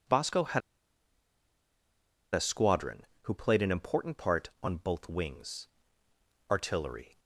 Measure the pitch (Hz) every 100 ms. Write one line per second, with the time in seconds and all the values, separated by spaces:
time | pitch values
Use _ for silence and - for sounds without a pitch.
0 | _ 131 156 185 156 131 - _ _ _
1 | _ _ _ _ _ _ _ _ _ _
2 | _ _ _ 92 - - 110 90 67 52
3 | - _ - 104 - 110 98 90 - -
4 | 165 156 98 85 - _ 92 85 - 85
5 | - 85 80 60 - - - _ _ _
6 | _ _ _ _ _ 101 - 90 71 58
7 | - _